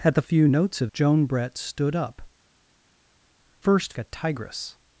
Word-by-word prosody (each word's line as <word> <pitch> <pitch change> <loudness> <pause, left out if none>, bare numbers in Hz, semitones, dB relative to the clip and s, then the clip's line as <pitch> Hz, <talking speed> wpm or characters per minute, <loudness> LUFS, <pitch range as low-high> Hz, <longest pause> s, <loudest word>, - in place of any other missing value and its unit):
At 160 - +4
the 155 - +3
few 160 -1 +4
notes 155 +8 +3
of 125 -5 -2
Joan 150 0 +4
Brett 125 -2 -3
stood 145 +2 -3
up, 170 - -5 1.4
first 195 -2 +2
a 120 - -6
tigress. 145 -7 -7
150 Hz, 145 wpm, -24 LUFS, 130-160 Hz, 1.4 s, At